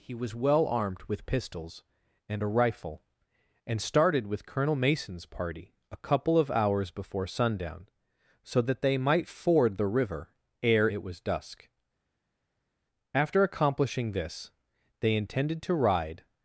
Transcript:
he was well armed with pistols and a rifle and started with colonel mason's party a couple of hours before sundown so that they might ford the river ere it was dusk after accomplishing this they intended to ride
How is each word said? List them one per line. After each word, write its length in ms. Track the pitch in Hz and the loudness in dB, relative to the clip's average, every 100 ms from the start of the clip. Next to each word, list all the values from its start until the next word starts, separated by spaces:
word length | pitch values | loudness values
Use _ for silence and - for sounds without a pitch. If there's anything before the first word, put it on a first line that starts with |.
he 140 | - | -12
was 180 | 117 120 | -8 -6
well 320 | 117 131 151 | -2 2 2
armed 380 | 160 120 104 92 | 2 0 -2 -6
with 240 | - 104 - | -6 -6 -2
pistols 560 | 127 - 87 82 - _ _ _ _ - | -4 -2 -10 -10 -16 _ _ _ _ -8
and 140 | 104 | -4
a 120 | 104 | 0
rifle 500 | 113 120 - 82 78 _ _ _ _ _ _ - | 2 2 0 -10 -12 _ _ _ _ _ _ -6
and 120 | 110 | -6
started 460 | - 151 175 147 | 0 2 4 2
with 220 | 101 104 - | -2 -6 -6
colonel 280 | - 143 | -2 -2
mason's 520 | 143 131 151 - 87 - | 2 2 0 -4 -12 -12
party 460 | - 87 80 - _ _ | -6 -6 -6 -14 _ _
a 60 | - | -16
couple 420 | - 139 - 165 | 0 0 4 2
of 100 | 143 | 2
hours 400 | 123 104 101 95 | 2 2 2 -2
before 380 | - - 98 92 | -8 -6 -6 -4
sundown 600 | - 120 104 85 82 90 _ _ _ _ _ | 0 0 0 -6 -10 -18 _ _ _ _ _
so 220 | - 131 | -2 0
that 180 | 117 127 | 0 0
they 160 | 139 135 | 0 2
might 320 | 131 170 - | 2 0 0
ford 480 | - - 165 117 98 | -4 2 4 4 2
the 80 | |
river 500 | 101 120 117 78 82 _ _ _ | 0 0 -2 -4 -10 _ _ _
ere 260 | 117 110 107 | 2 4 4
it 160 | 98 | 0
was 160 | 92 87 | -8 -8
dusk 480 | - 82 - - _ _ _ _ _ _ _ _ _ _ _ _ _ _ _ | -4 -4 -4 -20 _ _ _ _ _ _ _ _ _ _ _ _ _ _ _
after 300 | 135 151 190 | -2 2 2
accomplishing 680 | 196 - 147 139 139 - 113 | 2 2 0 2 -2 0 -2
this 400 | 98 80 - - _ _ _ _ _ | -2 -4 -8 -16 _ _ _ _ _
they 140 | 113 110 | 0 2
intended 460 | 104 131 147 160 | 0 -2 -2 -4
to 100 | - | -2
ride 500 | 160 117 90 80 78 _ _ | 2 4 2 -2 -10 _ _